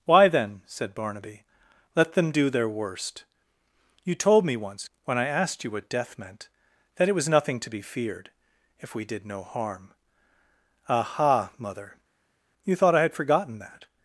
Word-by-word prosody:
'Why 190 +4 +10
then,' 105 - -1
said 100 - -8
Barnaby, 105 0 -9 0.5
'let 165 0 +4
them 165 -4 +2
do 145 -2 +3
their 120 -4 0
worst. 105 -4 -7 0.8
You 175 -1 -2
told 205 +2 +6
me 130 -6 0
once 100 -3 -10
when 125 -2 -2
I 120 - +2
asked 175 +4 -1
you 120 - -6
what 105 -2 -9
death 125 0 -5
meant, - - -16 0.5
that 180 - +3
it 205 - +3
was 165 -3 0
nothing 150 -5 +3
to - - -8
be 105 -3 -8
feared, 115 +2 -7 0.5
if - - -15
we 110 -2 -6
did 110 -1 -9
no 100 -2 -10
harm 100 -3 -8 0.9
Aha! - - +2
mother, - - -12 0.7
you 185 - +1
thought 180 -2 +5
I 155 - +7
had 165 - +2
forgotten 150 - 0
that! 95 - -18
120 Hz, 170 wpm, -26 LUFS, 105-165 Hz, 0.9 s, Why